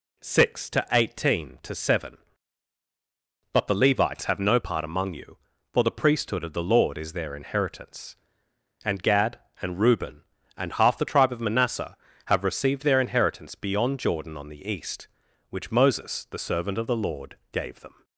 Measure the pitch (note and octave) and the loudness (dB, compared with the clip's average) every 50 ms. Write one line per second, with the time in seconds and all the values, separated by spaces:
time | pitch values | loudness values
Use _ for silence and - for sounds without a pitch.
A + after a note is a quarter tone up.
0 | _ _ _ _ - - - - B2 - _ - - - - C3+ - - B2 A#2+ | _ _ _ _ -14 -2 2 2 2 2 _ -14 -12 -2 -2 -2 -2 2 2 2
1 | A#2 G#2 _ - - D3 A2+ E2+ D2+ C2 C2 - - - G2+ - - - B2 G#2 | 2 0 _ -4 0 0 0 0 -4 -10 -14 -18 -12 -10 -10 -6 0 0 0 0
2 | - B1 - _ _ _ _ _ _ _ _ _ _ _ _ _ _ _ _ _ | 0 -8 -16 _ _ _ _ _ _ _ _ _ _ _ _ _ _ _ _ _
3 | _ _ _ _ _ _ _ _ _ _ - B2 - - G2+ G2 B2 C#3 C3 - | _ _ _ _ _ _ _ _ _ _ 0 0 2 2 2 4 4 4 4 4
4 | F2+ C#2+ C2+ - - - F#2 F2+ G2 G2+ A2+ B2 - - F2 D#2+ D2+ D#2 E2+ F2+ | 2 0 0 -6 -4 -4 -2 0 2 2 2 2 0 -2 -4 -4 -4 -4 -4 -2
5 | G2 G2 E2+ C#2 - - - _ _ _ _ _ _ _ _ B2+ A2+ - - - | -2 -2 -6 -10 -14 -16 -20 _ _ _ _ _ _ _ _ 2 2 2 -2 2
6 | - D3+ D3+ D3 - - G#2 F2 D2+ D#2+ D2+ E2+ E2+ F#2 A2+ A#2+ G2 D2+ C#2+ D2+ | 0 2 2 0 -4 -6 -6 -6 -6 -6 -6 -4 0 2 4 4 4 2 -2 -6
7 | D#2+ D#2+ D#2+ F2 D#2+ D2 C#2+ C#2+ - - - G#2+ G2 E2+ - - - _ - - | -8 -6 -6 -6 -6 -6 -8 -10 -10 -4 -2 -2 -2 -2 -6 -12 -18 _ -16 -18
8 | - - - _ _ _ _ _ _ _ _ _ _ _ _ _ - G#2+ G2 F#2+ | -16 -18 -20 _ _ _ _ _ _ _ _ _ _ _ _ _ -4 -4 -4 0
9 | - A2+ G#2 G2+ G#2+ A#2 - - _ _ _ _ - F2+ F2+ F2+ G#2+ A#2+ A#2+ F#2+ | 2 4 4 4 4 2 -2 -8 _ _ _ _ -6 -4 0 4 4 4 4 4
10 | - D2 D2 D2 _ _ _ _ _ _ _ - F#2 E2+ - - A2+ A#2+ - - | 0 -8 -10 -18 _ _ _ _ _ _ _ -8 -6 -6 2 4 4 4 4 2
11 | - - - D3 C3 B2 B2 A2+ A#2 G#2+ A2 B2+ B2+ A#2 - - D2 D2+ - _ | -6 2 4 4 4 4 2 -2 -2 0 2 2 2 2 0 -8 -8 -10 -12 _
12 | _ _ _ _ _ - G#2 F#2+ F#2 F#2+ - - - C3+ C#3 C3 - D3 C3+ C3 | _ _ _ _ _ 0 0 2 2 -2 -2 0 0 0 0 2 2 2 4 4
13 | B2+ G#2+ A2+ B2 G#2+ E2 - - F2 D2+ - _ - G2 G2 G2+ A#2 C3 C#3 C3 | 2 2 2 2 2 2 0 -4 -16 -16 -12 _ -4 -2 0 0 0 0 -2 0
14 | - G#2+ F2 D#2 D2+ D#2+ D#2 D2 C#2+ D2 D2+ D2 - G#2 G#2+ E2 - - - - | 0 0 0 0 -4 -8 -10 -10 -10 -12 -14 -10 -6 -6 -6 -6 -6 -12 -12 -12
15 | - _ _ _ _ _ _ _ _ _ - F#2+ - - A2+ A#2+ C3+ C#3 A#2 - | -14 _ _ _ _ _ _ _ _ _ -8 -8 -6 0 4 4 6 6 4 0
16 | - - - - - _ - E2 - - F2+ E2+ F2 G2 G2 A2 A#2 A#2 A#2+ A#2 | -8 -10 -12 -12 -10 _ -10 -10 -4 -2 -2 0 0 -2 -2 -2 -2 -2 -2 0
17 | G#2+ F2 D#2 C#2+ C#2 C2+ - _ _ _ - - D2+ B1+ B1 - - C2+ _ _ | 0 -2 -2 -4 -10 -14 -16 _ _ _ -6 -6 -6 -6 -12 -14 -18 -20 _ _
18 | _ _ _ | _ _ _